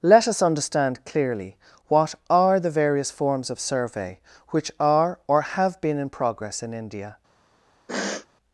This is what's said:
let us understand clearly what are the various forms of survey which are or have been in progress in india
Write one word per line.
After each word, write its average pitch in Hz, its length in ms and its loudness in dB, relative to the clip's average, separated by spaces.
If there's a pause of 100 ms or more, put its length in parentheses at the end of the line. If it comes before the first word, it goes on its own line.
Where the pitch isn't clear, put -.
let 220 240 8
us 220 140 -2
understand 147 640 0
clearly 117 520 -4 (300)
what 156 280 2 (120)
are 190 320 4
the 175 120 -2
various 147 400 0
forms 135 400 -4
of 120 80 -8
survey 110 600 -4 (280)
which - 320 -4
are 156 480 2
or 147 160 4
have 190 360 -2
been 151 200 -2
in 139 100 -6
progress 110 540 -6
in 113 100 -10
india 107 440 -12 (1400)